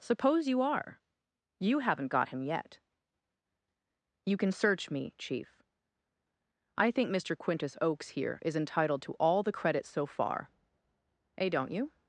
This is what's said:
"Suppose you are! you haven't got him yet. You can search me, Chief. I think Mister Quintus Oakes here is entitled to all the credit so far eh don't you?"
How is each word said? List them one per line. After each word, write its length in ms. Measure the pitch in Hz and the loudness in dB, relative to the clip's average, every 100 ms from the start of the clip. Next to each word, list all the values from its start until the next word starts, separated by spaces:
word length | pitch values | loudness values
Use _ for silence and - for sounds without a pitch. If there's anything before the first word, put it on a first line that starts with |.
"Suppose 440 | - 233 269 330 285 | -2 2 4 4 2
you 160 | 254 | 2
are! 360 | 269 285 - - _ _ _ _ _ _ | 2 -2 -4 -14 _ _ _ _ _ _
you 180 | 190 285 | 0 2
haven't 300 | 240 147 135 | 2 0 0
got 220 | 139 - | 2 0
him 120 | 131 | -2
yet. 380 | 135 160 - - _ _ _ _ _ _ _ _ _ _ _ _ _ _ | -4 -4 -6 -20 _ _ _ _ _ _ _ _ _ _ _ _ _ _
You 100 | - | -2
can 160 | 196 196 | 2 2
search 380 | 185 214 190 - | 2 2 2 -2
me, 240 | 143 139 - | -6 -6 -10
Chief. 440 | - 127 - _ _ _ _ _ _ _ _ _ _ _ _ - | -6 -6 -6 _ _ _ _ _ _ _ _ _ _ _ _ 0
I 120 | 220 | 2
think 200 | 254 240 | 2 0
Mister 260 | 185 - 165 | -2 -2 -4
Quintus 400 | - 165 143 - | -2 -2 -4 -2
Oakes 340 | 160 151 - - | -2 -2 -6 -4
here 240 | 117 - | -4 -4
is 140 | 160 156 | -2 -2
entitled 460 | 151 - 156 139 | 0 0 0 0
to 100 | - - | -4 0
all 240 | 160 190 | 2 4
the 140 | 214 - | 0 0
credit 280 | 175 156 - | 0 0 -2
so 200 | - 143 | -4 -4
far 440 | - 107 - - _ _ _ _ _ _ _ _ - | -2 -2 -2 -6 _ _ _ _ _ _ _ _ -4
eh 120 | 190 | 0
don't 220 | 156 131 | 0 0
you?" 200 | 185 285 _ | -4 -6 _